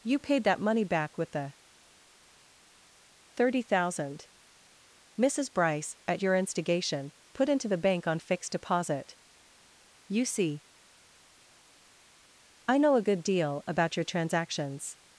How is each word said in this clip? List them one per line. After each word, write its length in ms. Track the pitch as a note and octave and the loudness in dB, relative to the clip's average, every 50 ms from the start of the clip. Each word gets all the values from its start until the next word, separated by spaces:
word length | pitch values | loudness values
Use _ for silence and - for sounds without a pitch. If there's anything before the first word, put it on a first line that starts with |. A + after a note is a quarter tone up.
| - | 0
You 140 | A3+ C4+ | 0 -2
paid 260 | C#4 - - C#4+ C4+ G#3+ | -2 2 0 0 2 4
that 140 | G3+ F3+ - | 2 0 2
money 240 | F#3 G#3+ A3+ A#3 G#3+ | 0 0 0 0 0
back 360 | E3+ F3+ D#3+ D3+ D3+ - - | 0 0 -2 -2 -4 -4 -6
with 140 | E3 - - | -6 -4 -4
the. 200 | D3+ C#3 C#3 - - - - - - - - - - - - - - - - - - - - - - - - - - - - - - - - - _ - - - | -6 -6 -6 -12 -16 -20 -20 -20 -20 -20 -20 -20 -20 -20 -20 -20 -20 -20 -20 -20 -20 -20 -20 -20 -20 -20 -20 -20 -20 -20 -20 -20 -20 -20 -20 -20 _ -20 -14 -2
thirty 260 | - A#3+ C4 B3 B3+ | 0 2 2 2 0
thousand 680 | A#3 - G#3 F#3 F3 F3+ F3+ - D3+ C#3 C#3+ D3+ - - - - - - - - - - - - - - - - - - - | 0 2 0 2 2 0 -2 -4 -6 -8 -8 -12 -16 -20 -20 -20 -20 -20 -20 -20 -20 -20 -20 -20 -20 -20 -20 -20 -20 -12 -2
Missus 320 | - A#3 C#4 - - C#4 - | 0 0 2 2 -2 -4 -2
Bryce, 460 | - F#3+ F3 E3 D3+ D3+ D#3 - - - - | 0 2 2 2 0 -2 -6 -10 -14 -8 -4
at 160 | - F3 E3+ G3 | -4 -2 0 2
your 120 | F#3+ F#3 | 2 2
instigation, 800 | F#3 F#3+ - - - D#3+ - F3 F3 F3 - D#3+ C#3 C#3 D3+ - - - - - | 2 2 0 -4 -4 0 0 0 0 0 -2 -4 -4 -6 -10 -14 -18 -20 -20 -2
put 160 | - C4+ C#4+ | -2 0 2
into 180 | C#4+ C4+ - | 2 0 0
the 100 | G#3+ G3 | -2 -2
bank 300 | E3+ E3 F#3+ F#3+ F3 - | 0 2 0 0 2 0
on 100 | F3 D#3+ | -2 -2
fixed 360 | E3 - - F#3 - - - - | -2 -2 -4 -4 -4 -4 -8 -8
deposit 640 | E3+ - - F#3 F3 E3+ - D3+ C3+ B2+ - - - - - - - - - - - - - - - - - - - - | -8 -2 -2 -2 -2 0 -2 -4 -4 -6 -12 -20 -20 -20 -20 -20 -20 -20 -20 -20 -20 -20 -20 -20 -20 -20 -20 -20 -20 -10
You 180 | - G3 A3+ B3+ | -4 -2 -2 -2
see 380 | - - - F#3 D#3 D3 D3 _ - - - - - - - - - - - - _ - - - - - - - - - - - - - - _ _ _ - - _ _ - - - - - - | -2 -2 -2 -2 -2 -2 -6 _ -20 -20 -20 -20 -20 -20 -20 -20 -20 -20 -20 -20 _ -20 -20 -20 -20 -20 -20 -20 -20 -20 -20 -20 -20 -20 -20 _ _ _ -20 -20 _ _ -20 -20 -20 -20 -8 0
I 120 | - B3+ C#4+ | 2 4 6
know 160 | D4 D4+ C#4 | 6 6 6
a 80 | A#3+ | 4
good 220 | F#3+ G#3+ G3+ F3 D#3+ | 4 2 0 2 2
deal 400 | - F#3+ F3+ D#3+ D3 C#3+ C#3+ - | 0 2 2 2 0 -2 -4 -6
about 300 | - E3 F3 E3 E3 - | -4 0 0 0 0 0
your 80 | F3 E3 | -4 -4
transactions." 920 | - - F3 E3 D#3+ - E3 E3 - - - D3 C#3 C#3 C#3+ - - - - - - - | -2 -2 -2 -2 0 0 -2 -2 -2 -4 -6 -4 -6 -6 -10 -10 -12 -14 -16 -20 -20 -20